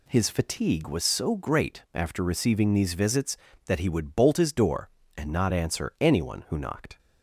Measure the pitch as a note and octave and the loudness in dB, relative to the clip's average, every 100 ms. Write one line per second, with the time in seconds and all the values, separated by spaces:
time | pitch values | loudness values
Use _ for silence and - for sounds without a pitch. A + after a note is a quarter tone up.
0 | _ B2 G#2 - - - G#3+ E2 D2 D2+ | _ 0 2 -2 -4 -2 0 0 -2 -2
1 | - - C#3 A3 D3+ D3+ D#2 - _ - | -2 0 -2 -2 0 0 0 -6 _ -4
2 | - - F2 F2 A#2+ G#2+ G#2 G2+ F#2+ E2+ | -4 -2 -2 0 0 2 4 2 0 0
3 | G#2 C3+ C#3 - - _ - E2 F#2 E2 | 0 0 -2 -10 -14 _ -4 -2 0 -2
4 | D2 F#2 C3+ D3 E3 - F#2+ A1+ - _ | -4 4 4 4 0 2 0 0 -8 _
5 | _ - D2 E2 F#2+ F2+ E2 - C#2+ _ | _ -12 -4 -2 0 0 -2 -4 -8 _
6 | D#3+ A2+ C2 G1+ - D3+ C3+ - - - | 2 2 0 -12 -6 -6 -6 -10 -14 -20
7 | _ _ | _ _